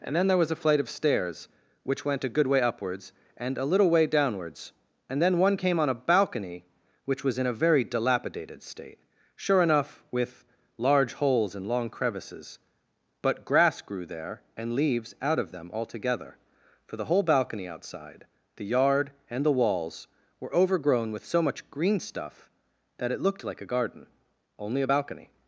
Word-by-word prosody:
And 145 - -5
then 185 +3 +3
there 190 -1 +4
was 165 -2 +2
a - - +1
flight 150 -1 +3
of 135 -5 -2
stairs 90 - -1 0.4
which 135 +1 -3
went 140 -2 -1
a 130 - 0
good 150 +3 +2
way 135 0 +4
upwards, 95 -5 -3 0.3
and 125 +2 -4
a 130 - -1
little 190 +5 +5
way 165 -1 +5
downwards, 110 - -1 0.4
and 135 +3 -2
then 180 0 +4
one 195 +2 +4
came 180 -2 +1
on 150 -3 +3
a 130 - 0
balcony 115 - +1 0.4
which 135 0 -2
was 130 -2 0
in 130 - +1
a 125 - 0
very 155 +2 +4
dilapidated 120 +1 -2
state, - - -14 0.4
sure 190 -1 +3
enough, 150 -3 +1
with 125 0 -3 0.3
large 135 +1 +3
holes 120 -9 +1
and 100 0 -7
long 120 0 -1
crevices, - - -6 0.6
but - - 0
grass - - +5
grew 95 -3 -8
there 80 -1 -9
and 115 +1 -5
leaves 125 -5 0
out 155 +3 +2
of - - -4
them 90 -1 -12
altogether, 115 +2 -4 0.5
for - - -10
the - - -4
whole 185 +5 +3
balcony 130 - +1
outside, 85 -2 -13 0.3
the - - -8
yard, 140 +5 +2 0.2
and 125 +4 -3
the 150 - +4
walls, 100 - 0 0.3
were - - -8
overgrown 145 -11 +3
with 105 - -8
so 170 - +2
much 160 - -2
green 190 +8 +1
stuff, - - -10 0.5
that 120 0 -2
it - - -3
looked 195 +1 0
like - - -7
a - - -12
garden; 125 -3 -2 0.5
only 115 +7 -3
a 135 - 0
balcony. 140 +2 -1
130 Hz, 180 wpm, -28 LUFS, 115-155 Hz, 0.6 s, little